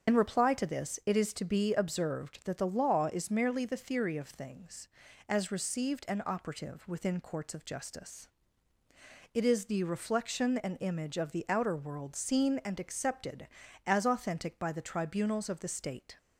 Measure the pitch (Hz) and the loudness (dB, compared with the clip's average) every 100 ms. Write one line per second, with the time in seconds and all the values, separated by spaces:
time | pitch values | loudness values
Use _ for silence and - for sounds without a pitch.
0 | - 233 208 - 247 269 170 143 151 - | 6 6 6 4 4 4 0 -2 -4 -2
1 | - 208 208 - 180 202 208 208 180 180 | 2 4 2 -2 0 2 4 2 2 0
2 | 160 131 143 - - 180 185 208 277 175 | 0 -2 -6 -8 -6 0 0 2 4 4
3 | 151 180 - 214 247 247 247 247 - 254 | 4 0 0 2 2 0 -2 -4 -2 0
4 | 202 156 139 - 135 180 180 - - - | 0 -2 -6 -10 -12 -12 -14 -16 -16 -20
5 | - - - 208 185 190 - - 262 285 | -20 -20 0 0 0 -2 -2 0 0 -2
6 | - 202 - 185 - - 151 - - 175 | -2 -2 -2 -4 -6 -8 -8 -10 -6 -2
7 | 185 180 - 160 151 160 - 131 - - | 0 -2 -4 -8 -6 -12 -8 -8 -8 -12
8 | - - - _ _ _ _ _ _ - | -14 -16 -18 _ _ _ _ _ _ -20
9 | - - - 233 233 233 196 202 170 170 | -20 -20 -4 2 4 4 2 0 0 -2
10 | - 226 233 - 247 254 190 185 190 170 | 0 0 0 0 2 2 -2 -2 -2 -2
11 | 156 170 160 170 - 202 233 160 147 147 | -2 -2 -2 -2 0 2 2 -2 -4 -6
12 | 143 - - 262 269 269 202 185 180 - | -6 -6 2 4 4 2 -2 -6 -6 -2
13 | 269 254 - - - - - - - 196 | -2 -2 -8 -10 -14 -18 -20 -8 2 4
14 | 233 247 - 165 165 - 170 160 - 170 | 6 2 0 -2 -4 -2 -2 -2 -4 -2
15 | 165 196 214 214 214 175 175 - 147 127 | 0 0 2 0 -2 -4 -4 -4 -6 -8
16 | - - _ | -12 -20 _